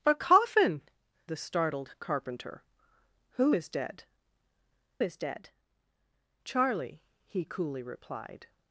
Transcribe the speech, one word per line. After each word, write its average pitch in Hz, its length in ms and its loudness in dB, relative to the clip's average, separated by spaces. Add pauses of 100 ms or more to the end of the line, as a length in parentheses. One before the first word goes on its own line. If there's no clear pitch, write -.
"A 294 100 6
coffin!" 359 640 6 (460)
the 160 80 -6
startled 151 640 -4
carpenter. - 640 -6 (680)
"Who 240 220 2
is 170 180 0
dead - 360 -8 (960)
is 185 160 -2
dead?" - 340 -8 (920)
"Charlie," 226 580 -2 (220)
he 180 200 -4
coolly 143 380 -4
replied. - 640 -12 (240)